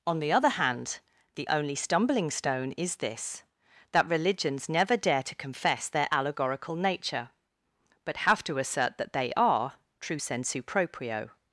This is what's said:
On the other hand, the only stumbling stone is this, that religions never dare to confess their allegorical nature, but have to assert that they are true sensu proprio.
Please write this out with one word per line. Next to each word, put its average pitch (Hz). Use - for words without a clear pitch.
On 165
the 151
other 262
hand, 123
the 147
only 147
stumbling 190
stone 131
is 175
this, -
that 165
religions 165
never 185
dare 143
to -
confess 139
their 147
allegorical 139
nature, 170
but -
have 208
to 143
assert 127
that -
they 127
are 139
true 156
sensu 127
proprio. 120